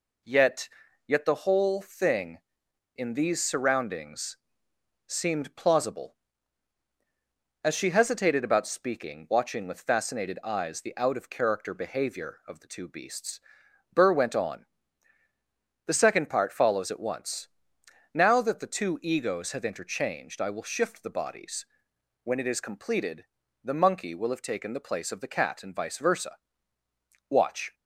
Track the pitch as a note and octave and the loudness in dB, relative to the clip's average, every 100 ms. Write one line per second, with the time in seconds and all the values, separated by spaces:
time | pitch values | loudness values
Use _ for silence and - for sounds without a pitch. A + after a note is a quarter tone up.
0 | _ _ A2+ C3+ C3 - - - _ _ | _ _ 2 6 6 4 -14 -16 _ _
1 | - D3 D#3 D3 - F#3+ G3 G3 - - | -2 0 2 0 2 4 2 -2 -8 -2
2 | F3+ A2+ E2+ E2 _ _ _ _ _ - | 0 0 -4 -14 _ _ _ _ _ -8
3 | A#2+ A#2 E3 E3 - C#3 C3 C3 A#2 F2 | -6 0 0 0 -2 2 2 2 0 -8
4 | D2+ - - - _ _ _ _ _ _ | -10 -12 -12 -12 _ _ _ _ _ _
5 | _ - F3 D#3 C3+ - F3 D#3+ G#2+ - | _ -4 -2 -2 -6 0 4 4 2 -8
6 | C2 _ _ _ _ _ _ _ _ _ | -14 _ _ _ _ _ _ _ _ _
7 | _ _ _ _ _ _ D#3 D#3 F#3+ F#3 | _ _ _ _ _ _ -2 0 2 4
8 | A#3 A#3 F#3 C#3 A#2+ G#2+ - - B2+ - | 2 2 2 2 2 2 2 -8 -6 -8
9 | D#2+ D2+ D#2+ A2 B2 A#2+ F#2 F2 - A#2 | -10 -14 0 0 2 -8 -8 -8 0 0
10 | - A#2+ F#2+ F#2 A2 G#2 E2+ - A2 - | 0 -6 -6 -6 -4 -4 -4 -8 -10 -2
11 | B2+ B2+ - - A#2 G#2+ - F#2 F2+ C3+ | 0 0 -8 0 0 0 -4 -6 -4 -2
12 | C3+ F2+ D2+ - - D#2 - - F2+ D#2 | -2 -4 -12 -12 -18 -18 -16 -12 -12 -12
13 | C2 - - - _ - _ _ _ - | -12 -10 -10 -12 _ -20 _ _ _ 6
14 | F#3+ D#3 A#2+ A2+ E2+ C2+ _ _ _ _ | 6 6 2 2 -2 -6 _ _ _ _
15 | _ _ _ _ _ _ _ _ - D#3+ | _ _ _ _ _ _ _ _ -2 4
16 | A3 F#3+ D3 A#2+ G2 - A#2 G2 F2+ - | 6 4 0 0 0 4 4 4 -2 -4
17 | G#2+ F#2+ - - - _ _ _ - _ | -4 -6 -8 -10 -12 _ _ _ -20 _
18 | _ D#3 F#3+ B3 A3+ - B2 - G3+ D3+ | _ 2 4 4 2 -2 -6 -2 -2 -2
19 | D#3+ D#3+ A#2 F2 F2 C3+ A2 G2 F#2 - | 0 0 0 -4 -4 -4 -6 -6 -8 -4
20 | B2+ D2+ C2+ - G2+ G#2 - - A3 - | -4 -4 -12 -4 -4 -4 -8 -4 -4 -4
21 | A2 F2+ C#2+ A1 G1+ - - _ _ _ | -8 -6 -6 -10 -10 -12 -12 _ _ _
22 | _ _ A#2+ B2+ B2 A#2+ - G2+ - A3 | _ _ -4 -2 -2 -4 -6 -10 -4 -2
23 | F#2 D#2+ _ _ _ _ A#2 D3 F#3 F3+ | -2 -8 _ _ _ _ -8 2 2 2
24 | F2 E2+ A2+ C3 - G#2 G#2+ C3 - F2+ | -8 -4 -4 -4 -6 -6 -6 -8 -4 -6
25 | - G#2 - - G#2+ - G2 F#2 E2 - | -4 -10 -6 -2 -2 -2 -10 -6 -6 -2
26 | D#3+ F3 - - _ _ _ _ _ _ | 0 0 -4 -14 _ _ _ _ _ _
27 | _ _ _ C3+ F#2 - - _ | _ _ _ 2 2 -2 -14 _